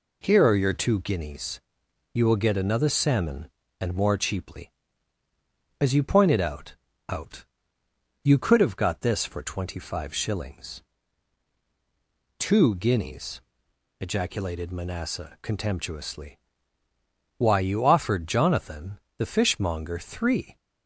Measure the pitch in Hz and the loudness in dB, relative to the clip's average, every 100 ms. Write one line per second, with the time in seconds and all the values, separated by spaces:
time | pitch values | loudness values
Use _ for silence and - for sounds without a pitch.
0 | _ _ - 208 135 101 95 95 - 104 | _ _ 2 6 6 6 2 0 0 0
1 | - 90 76 73 - - _ _ _ _ | 0 -4 -4 -10 -10 -12 _ _ _ _
2 | _ 120 113 110 110 98 95 113 147 - | _ 0 2 4 2 0 0 0 0 0
3 | 156 120 82 69 80 _ _ _ 90 90 | 0 0 -2 -6 -12 _ _ _ -4 0
4 | 101 101 - 95 - 73 - _ _ _ | 0 0 -2 -4 -8 -16 -18 _ _ _
5 | _ _ _ _ _ _ _ _ 139 139 | _ _ _ _ _ _ _ _ 2 2
6 | 139 196 196 113 82 73 - - _ _ | 4 4 6 4 0 -4 -14 -20 _ _
7 | - 82 - - _ _ _ _ _ _ | -8 -8 -8 -18 _ _ _ _ _ _
8 | _ _ 139 143 - 233 151 - 98 80 | _ _ 2 2 4 4 4 2 -2 0
9 | 123 104 - - - - 92 90 - 87 | -2 -2 -4 -8 -8 -6 -6 -8 -8 -8
10 | 73 - - 98 69 - - - _ _ | -6 -6 -4 -4 -6 -14 -16 -16 _ _
11 | _ _ _ _ _ _ _ _ _ _ | _ _ _ _ _ _ _ _ _ _
12 | _ _ _ _ - 214 147 92 110 123 | _ _ _ _ 2 4 4 4 0 0
13 | 71 - - - _ _ _ _ _ _ | -2 -10 -12 -14 _ _ _ _ _ _
14 | 92 101 90 - 95 87 87 90 87 87 | -6 -4 -4 -4 -6 -6 -6 -6 -6 -6
15 | 80 - 78 - - 104 107 92 - 78 | -8 -8 -12 -12 -6 -4 -2 -4 -6 -10
16 | - - 73 - _ _ _ _ _ _ | -10 -12 -16 -18 _ _ _ _ _ _
17 | _ _ _ _ 113 98 95 104 127 160 | _ _ _ _ 2 4 2 2 4 4
18 | - 95 80 117 165 143 - 73 90 101 | 4 -2 0 0 2 0 -4 -12 -12 -12
19 | _ _ 113 - 233 - 95 80 80 85 | _ _ -2 0 0 2 0 -2 -6 -8
20 | - - 233 254 - _ _ _ | -10 -4 0 0 -4 _ _ _